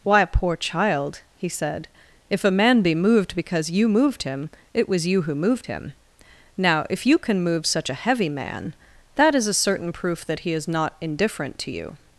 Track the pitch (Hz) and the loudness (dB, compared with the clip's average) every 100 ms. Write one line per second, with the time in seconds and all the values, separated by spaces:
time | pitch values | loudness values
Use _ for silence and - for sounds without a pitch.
0 | 202 208 175 - 180 165 - 165 208 147 | 4 4 6 2 2 -2 -4 0 0 0
1 | 143 - _ _ 180 - 151 160 160 _ | -2 -8 _ _ -8 -4 -6 -6 -12 _
2 | _ _ _ 196 202 190 226 247 175 160 | _ _ _ 0 2 4 4 6 4 2
3 | 196 233 180 - - 170 156 180 226 208 | 4 4 2 -6 -4 -4 0 2 2 4
4 | 285 - 135 135 156 - _ 226 233 185 | 2 0 -8 -6 -10 -14 _ -2 0 0
5 | 170 190 160 143 185 254 - 87 - - | 2 0 0 -2 0 0 -4 -10 -10 -16
6 | _ _ - - _ - 185 156 - 185 | _ _ -20 -20 _ -2 0 0 -2 -2
7 | 247 330 - 196 175 165 160 165 - 139 | 2 2 2 0 0 -2 -2 -4 -4 -4
8 | 220 254 170 143 98 92 165 - - - | 0 0 0 -4 -8 -8 -10 -12 -20 -20
9 | _ - 311 285 214 196 - 180 170 - | _ 2 4 4 0 0 0 0 -4 -4
10 | 180 170 - 156 175 160 156 160 160 - | -4 -4 -6 -6 -4 -4 -2 -2 -2 -4
11 | 160 151 214 - 143 - - 85 80 147 | -8 0 -2 -2 -8 -8 -8 -8 -10 -14
12 | _ | _